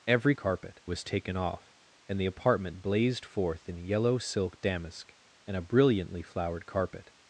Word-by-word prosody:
Every 125 +4 +6
carpet 95 -8 -3
was - - -4
taken 95 - -3
off, 90 -2 -4 0.3
and 100 0 -2
the 95 - +1
apartment 95 -1 +1
blazed 110 +5 +2
forth 90 -4 -3
in 90 - -8
yellow 105 +8 +2
silk 100 -5 -2
damask 90 -3 -4 0.3
and 100 - -5
a 95 - -2
brilliantly 100 -3 +4
flowered 85 0 -5
carpet. - - -3
95 Hz, 155 wpm, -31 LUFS, 90-110 Hz, 0.3 s, Every